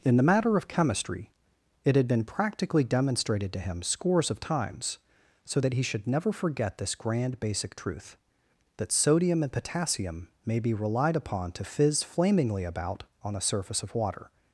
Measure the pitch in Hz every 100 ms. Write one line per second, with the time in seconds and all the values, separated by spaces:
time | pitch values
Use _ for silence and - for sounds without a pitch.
0 | 135 120 143 208 226 202 - - - -
1 | - 90 - _ _ _ _ _ 143 135
2 | 123 120 110 - 208 - 190 160 117 127
3 | 135 123 - 104 98 98 90 87 - -
4 | 180 180 - 107 - 156 107 - - -
5 | _ _ _ _ - 143 131 127 123 113
6 | 113 139 220 202 175 135 107 - - -
7 | 113 113 127 123 107 101 - - - 76
8 | - - _ _ _ _ _ - 104 -
9 | 151 160 180 165 143 - - 175 170 -
10 | 92 82 82 _ 113 113 117 107 107 113
11 | 151 160 - 98 90 - 98 - 147 151
12 | - - 180 202 123 98 87 87 87 98
13 | - _ 104 101 - 107 92 - 101 117
14 | 104 - - _ _